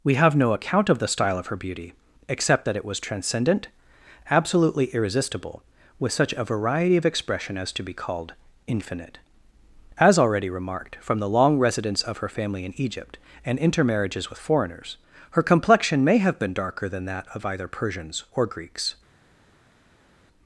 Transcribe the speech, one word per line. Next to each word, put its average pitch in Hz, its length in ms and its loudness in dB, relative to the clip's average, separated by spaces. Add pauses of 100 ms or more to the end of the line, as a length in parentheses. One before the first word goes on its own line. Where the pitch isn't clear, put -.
We 139 120 4
have 151 200 6
no 123 180 4
account 190 360 0
of 135 120 2
the 104 80 -2
style 98 300 0
of 90 100 -8
her 104 100 -6
beauty, 87 340 -10 (360)
except - 380 0
that 104 120 -2
it 101 80 -6
was 101 160 -8
transcendent, 120 680 -2 (640)
absolutely 156 640 2
irresistible, 107 680 -4 (360)
with 127 140 -2
such - 220 0
a 120 100 -4
variety 131 520 0
of 165 100 0
expression 101 520 -2
as 92 140 -6
to - 100 -8
be 92 100 -8
called 85 420 -8 (340)
infinite. 92 520 -6 (760)
As 175 220 8
already 101 300 2
remarked, 92 500 -8
from 110 200 -2
the 101 100 -2
long 135 280 6
residence 110 440 0
of 110 160 -8
her 101 100 -6
family 98 380 -4
in 95 140 -10
Egypt 113 380 -6 (280)
and 127 120 0
intermarriages 113 720 2
with - 80 -14
foreigners, 107 600 -2 (320)
her 160 140 0
complexion 170 600 4
may 196 140 4
have 190 200 2
been 98 140 -4
darker 92 380 -6
than 92 160 -6
that 95 280 -8
of 110 120 -10
either 95 220 -6
Persians 87 580 -8 (100)
or 123 100 2
Greeks. - 500 -8 (1500)